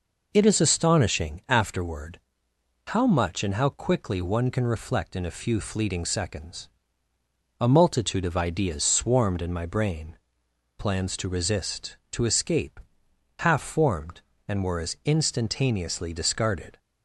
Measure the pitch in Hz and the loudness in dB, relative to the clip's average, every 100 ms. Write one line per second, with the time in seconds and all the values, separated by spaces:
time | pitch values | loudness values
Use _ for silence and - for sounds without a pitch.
0 | _ _ _ 208 208 - 160 - 165 165 | _ _ _ 4 6 6 2 4 4 4
1 | 104 - 80 78 - 123 101 95 87 76 | 4 0 -4 -8 0 2 2 -4 -6 -8
2 | 78 - _ _ _ _ _ _ - 208 | -12 -16 _ _ _ _ _ _ -2 2
3 | 262 151 92 - 101 98 139 - - 175 | 4 4 2 0 -2 2 0 0 -2 -2
4 | - 92 87 110 127 123 120 113 - 127 | 0 -2 0 0 0 0 -2 -2 -2 -2
5 | 82 95 87 - - 110 - 107 107 90 | -2 -6 -6 -6 -2 -2 -2 -4 -2 -2
6 | 85 - 90 82 80 - - _ _ _ | -2 -4 -4 -8 -14 -16 -18 _ _ _
7 | _ _ _ _ _ _ 120 143 175 - | _ _ _ _ _ _ 4 6 6 2
8 | 101 98 87 87 87 87 95 78 - - | -2 -2 -2 -2 -2 -2 -4 -2 0 0
9 | 113 127 107 87 87 87 85 107 104 80 | 2 2 2 0 -4 -6 -4 -2 -2 -4
10 | 78 - _ _ _ _ _ - 107 95 | -12 -18 _ _ _ _ _ -6 -2 -2
11 | 92 - 95 90 87 104 - - - - | -2 -4 -4 -2 0 -2 -4 -10 -12 -16
12 | _ - 117 - - 160 - - - _ | _ -2 0 0 0 -2 -2 -12 -20 _
13 | _ _ _ - - 135 - - 156 85 | _ _ _ -2 2 2 0 2 2 2
14 | 80 - _ _ - 101 92 85 80 - | -6 -18 _ _ -6 -2 -2 -2 -4 -4
15 | - 156 147 - 113 - 135 104 85 - | 0 0 0 -2 -4 0 0 0 -4 -6
16 | 85 82 80 - 113 90 - - _ _ | -6 -4 -4 0 -2 -2 -8 -20 _ _